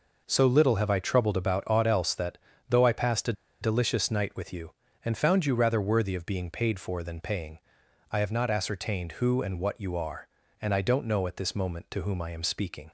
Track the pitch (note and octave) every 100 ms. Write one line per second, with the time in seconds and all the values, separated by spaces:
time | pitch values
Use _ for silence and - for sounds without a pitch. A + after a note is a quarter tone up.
0 | _ _ - - C3+ C3 D3 G2+ G#2 G2
1 | - B2+ A2 F#2+ F#2+ F#2 - A2 A2+ G#2
2 | - - F2 - _ _ _ B2 B2 A#2
3 | B2 A2+ - A2 _ _ A2+ A2+ A#2+ A2
4 | - G#2+ G#2 - - F2 E2 _ _ _
5 | A#2 A2+ D3+ F#3+ D3 A#2+ A#2 A2 G2+ A2+
6 | G2+ F#2 E2 F#2+ F2+ - A#2 G2+ - F2+
7 | E2+ E2 - G2 D#2 D#2 _ _ _ _
8 | _ G#2 G2+ A2+ A#2+ G#2 - G2+ - G2
9 | E2+ - B2 B2 G2 F2+ F#2+ - F#2+ F2
10 | D#2+ D2 - _ _ _ G#2+ G2+ G2 C3
11 | A2+ G#2 F2+ - F#2 G2+ F#2 E2 - G2
12 | F2+ F#2 E2+ E2 E2+ - F#2+ - D2+